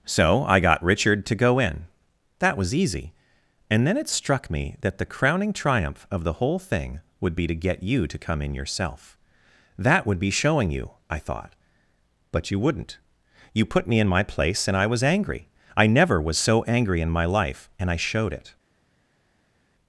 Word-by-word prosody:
So - - +4
I - - +6
got - - +4
Richard 100 +2 +3
to 115 - 0
go 120 +4 +4
in 85 - -1 0.5
that - - +3
was 95 +1 -2
easy; 155 - -2 0.6
and 110 +3 +4
then 155 - +2
it 310 - -4
struck 140 -4 -1
me 70 -3 -6
that - - -3
the - - -4
crowning 185 +10 +1
triumph 115 - -1
of 85 - -5
the 85 0 -2
whole 125 - -1
thing 70 - -5 0.2
would 90 -3 -2
be 90 0 -2
to 85 - -2
get 90 +2 -3
you 125 +6 0
to - - -10
come 80 -3 -5
in 70 -1 -6
yourself. 70 +1 -6 0.6
That - - +3
would 100 -2 0
be 100 +2 -1
showing 145 - +2
you, 65 -3 -7 0.2
I - - -5
thought! - - -10 0.8
But - - -3
you 100 - -1
wouldn't: - - -2 0.6
you 110 - +3
put 185 +10 -1
me 115 -1 +2
in 105 - +3
my 95 +2 +3
place 90 0 -1
and 100 - +1
I 95 +2 +3
was 120 +2 -1
angry 185 +8 0 0.3
I 105 - +7
never 100 -5 +5
was 80 0 -1
so 115 +6 +4
angry 115 -8 +1
in 80 - -2
my 85 0 0
life, 90 -7 -2
and 90 -1 -3
I 85 - -1
showed 110 +3 -1
it." - - -13
100 Hz, 195 wpm, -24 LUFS, 85-120 Hz, 0.8 s, I